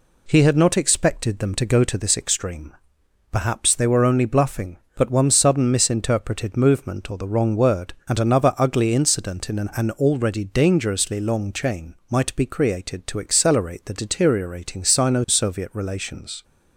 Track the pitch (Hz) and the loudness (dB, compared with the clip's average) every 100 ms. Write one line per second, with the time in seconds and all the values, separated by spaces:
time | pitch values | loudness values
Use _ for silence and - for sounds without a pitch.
0 | _ _ - 156 147 151 175 185 143 - | _ _ 2 4 6 6 4 2 0 0
1 | 165 - 117 101 101 95 113 120 123 98 | 0 0 -6 -4 -4 -4 0 2 2 -2
2 | 104 - - - 95 82 76 - _ _ | -2 -2 -2 -4 -4 -10 -16 -20 _ _
3 | _ _ _ 107 110 113 - - 120 123 | _ _ _ -4 -2 -2 -2 2 2 4
4 | 123 127 120 135 135 - 92 87 _ - | 4 4 2 2 0 -4 -10 -12 _ -4
5 | 127 127 139 - 143 139 123 123 - 113 | 0 2 4 4 4 4 2 2 0 0
6 | - 117 - 107 104 123 131 135 - 98 | 0 -2 -2 -6 -4 2 4 4 -2 -10
7 | - 95 98 110 113 107 127 95 87 - | -10 -10 -2 0 0 2 2 2 -6 -16
8 | - 117 113 127 135 - 131 127 113 120 | -4 -2 2 4 2 2 0 2 0 2
9 | 151 - - 90 - 107 104 - 113 - | 0 -2 -4 -8 -6 -6 -4 -2 -4 0
10 | 143 143 117 107 98 127 160 180 110 98 | 0 2 -2 -2 -4 2 4 4 0 -2
11 | - 104 104 113 101 - 131 92 82 - | -4 -2 -2 -2 -4 -4 -6 -6 -12 -20
12 | _ 123 131 - 131 - 135 90 - 90 | _ -2 -2 -2 -4 0 -2 -2 -8 -12
13 | - 107 98 - 165 139 85 87 - 95 | -8 -8 -2 2 4 2 0 -10 -12 -10
14 | 107 - 175 110 87 90 85 95 90 - | -8 0 2 2 -2 -10 -12 -6 0 2
15 | 127 127 120 - 104 92 90 104 98 98 | 2 0 0 0 0 -4 -8 -8 -8 -8
16 | - 78 - - _ _ _ | -10 -12 -14 -16 _ _ _